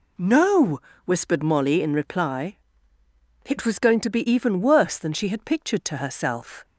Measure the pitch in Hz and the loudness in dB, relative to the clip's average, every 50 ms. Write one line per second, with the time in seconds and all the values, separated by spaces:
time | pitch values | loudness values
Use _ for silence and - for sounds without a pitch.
0 | _ _ _ - 175 185 233 294 349 403 415 370 277 180 147 - _ - - _ | _ _ _ -4 2 4 4 4 6 6 6 4 4 4 0 -6 _ -20 -20 _
1 | _ - 180 175 - - 175 143 151 156 156 147 135 139 147 180 - 156 143 151 | _ -2 0 0 2 -2 -2 0 2 0 0 2 2 2 0 0 0 0 -2 -2
2 | 147 _ - 180 170 139 135 127 143 190 214 _ _ _ _ _ _ _ _ _ | -4 _ -4 -2 -2 -2 -2 -6 -8 -8 -10 _ _ _ _ _ _ _ _ _
3 | _ _ _ _ _ _ _ _ _ - 277 - - 233 202 - - 226 226 220 | _ _ _ _ _ _ _ _ _ -8 -8 -4 -2 -4 -4 2 2 2 2 2
4 | - 233 196 233 220 233 240 247 - 247 196 180 196 262 302 294 208 - - - | 0 -2 -2 -2 0 0 0 0 0 0 -2 0 2 4 4 4 4 2 -2 -6
5 | - 156 160 - 214 185 208 226 _ - 330 311 _ - - - _ - 151 131 | -6 -6 -4 -4 -4 -6 -6 -8 _ -4 -4 -4 _ -4 -6 -4 _ -6 -6 -6
6 | 139 131 - - - 135 120 117 - - - - - _ _ | -6 -6 -6 -4 -4 -4 -4 -4 -8 -16 -20 -20 -20 _ _